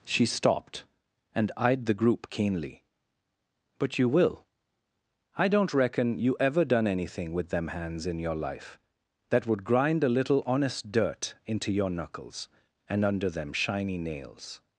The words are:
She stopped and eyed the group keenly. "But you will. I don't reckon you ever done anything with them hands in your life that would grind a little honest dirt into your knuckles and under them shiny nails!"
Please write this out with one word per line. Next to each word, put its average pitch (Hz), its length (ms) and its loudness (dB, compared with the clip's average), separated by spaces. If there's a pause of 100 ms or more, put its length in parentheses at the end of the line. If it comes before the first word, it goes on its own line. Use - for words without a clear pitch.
She - 200 2
stopped - 600 -2 (480)
and 107 220 0
eyed 123 300 2
the 110 80 2
group 110 360 2
keenly. 90 540 -2 (960)
"But 135 180 -2
you 127 120 4
will. 156 360 2 (920)
I 180 100 2
don't 202 260 2
reckon 123 460 2
you 123 200 2
ever 139 260 2
done 117 220 2
anything 90 460 -4
with 85 160 -2
them 85 200 -2
hands 82 360 -6
in 85 140 -2
your 82 160 -4
life 71 440 -8 (500)
that 123 180 2
would 104 160 0
grind 143 400 2
a 135 60 4
little 131 360 2
honest 127 460 -2
dirt 98 440 0 (100)
into 110 260 -2
your 98 180 2
knuckles 76 600 -8 (380)
and 104 160 0
under 101 260 0
them 76 240 -6
shiny 101 440 -2
nails!" 71 640 -10 (180)